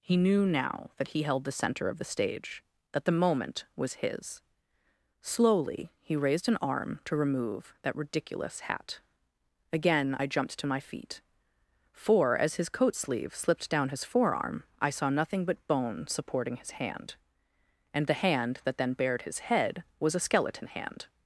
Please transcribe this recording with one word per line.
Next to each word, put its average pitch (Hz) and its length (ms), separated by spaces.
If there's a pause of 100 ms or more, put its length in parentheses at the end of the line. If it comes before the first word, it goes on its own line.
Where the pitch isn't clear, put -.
He 180 160
knew 196 280
now 147 520
that - 120
he 151 120
held 139 220
the 139 80
center - 360
of 123 120
the - 80
stage, - 580 (300)
that 147 120
the 180 60
moment 165 540 (100)
was 131 200
his. - 460 (800)
Slowly 208 760
he - 160
raised 143 320
an 233 100
arm 135 480
to 156 120
remove 131 680
that - 140
ridiculous - 640
hat. - 400 (720)
Again 151 460
I 139 80
jumped - 320
to - 80
my 135 140
feet. - 420 (720)
For 165 420
as - 200
his 170 120
coat - 260
sleeve - 400
slipped - 360
down 143 180
his 139 160
forearm - 600 (180)
I 147 80
saw 139 180
nothing 160 380
but - 200
bone 127 400
supporting 123 500
his - 160
hand. - 440 (760)
And 147 120
the 151 140
hand 131 440
that 131 120
then 127 160
bared 127 300
his - 160
head 160 440 (160)
was 156 160
a 180 60
skeleton - 480
hand! - 380 (180)